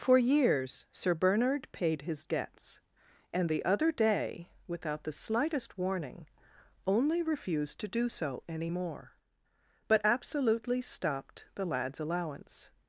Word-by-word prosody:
For 255 0 +7
years 245 - +3
Sir 180 - +3
Bernard 220 - +2
paid 160 -4 -1
his 155 -1 -5
debts, - - -5 0.5
and 180 -1 +1
the 155 -1 0
other 205 - +3
day, 215 - +1 0.2
without 155 -4 -5
the 155 - -4
slightest 235 - -1
warning, 180 -7 -3 0.6
only 280 - +3
refused 180 - -2
to 210 - -3
do 235 +4 0
so 150 - -3
any 165 0 -4
more, 175 0 -5 0.7
but 220 -1 +5
absolutely 245 +1 +2
stopped 150 - -4
the 195 - -3
lad's 140 -4 -3
allowance. 160 -2 -5
185 Hz, 130 wpm, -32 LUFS, 160-240 Hz, 0.7 s, For